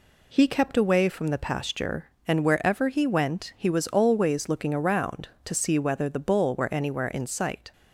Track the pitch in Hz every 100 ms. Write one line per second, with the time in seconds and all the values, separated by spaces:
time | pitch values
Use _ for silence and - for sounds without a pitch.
0 | _ _ _ - 277 - 269 240 196 185
1 | 185 - 160 143 - - - - - -
2 | - _ - 160 156 156 180 202 269 277
3 | 294 175 139 170 - - 190 165 - 202
4 | 233 220 175 143 - 156 151 147 170 196
5 | 117 - - _ - 170 - 151 143 139
6 | 147 143 143 202 151 127 127 147 143 135
7 | 123 135 127 - 180 - - _ _